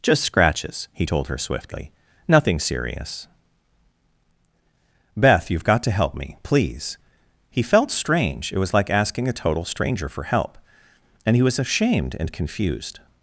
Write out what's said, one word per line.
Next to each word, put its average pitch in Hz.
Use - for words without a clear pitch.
"Just -
scratches," -
he 87
told 78
her 65
swiftly. -
"Nothing 151
serious. -
Beth, 113
you've 82
got 107
to -
help 92
me. 69
Please!" 95
He 117
felt 208
strange. 123
It 95
was 95
like 101
asking 104
a 123
total 82
stranger -
for -
help, -
and 110
he 120
was 127
ashamed 123
and 82
confused. -